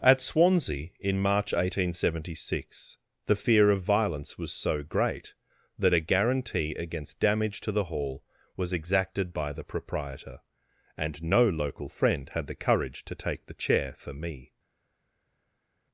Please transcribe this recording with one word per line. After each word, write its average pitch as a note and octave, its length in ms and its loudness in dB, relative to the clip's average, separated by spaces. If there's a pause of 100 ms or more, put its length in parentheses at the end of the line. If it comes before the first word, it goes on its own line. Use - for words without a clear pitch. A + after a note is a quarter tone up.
At C3 160 6
Swansea, D#3 680 2 (100)
in G2 200 0
March, G2+ 340 0
eighteen F2+ 400 0
seventy E2 680 -2
six, - 380 -12 (300)
the G#2+ 80 4
fear G#2+ 340 6
of G2 140 2
violence F#2+ 520 0
was E2+ 160 -6
so D#2 300 -2
great F2+ 540 -2 (420)
that F#2+ 160 4
a E2+ 60 4
guarantee F#2 760 0
against E2 460 -6
damage G#2+ 420 2
to A2 100 -2
the G2+ 120 2
hall D2 400 -4 (340)
was F2+ 160 0
exacted F2+ 580 0
by D2 220 -4
the D2+ 100 -8
proprietor, C#2+ 760 -6 (580)
and D#2 240 -4
no G2 260 4
local D2 400 -2
friend D#2 420 0
had D2 180 -4
the D2 80 -8
courage D#2 500 -2
to - 100 -8
take - 300 -6
the - 80 -14
chair D2 400 0
for - 180 -12
me. C#2+ 420 -8 (1400)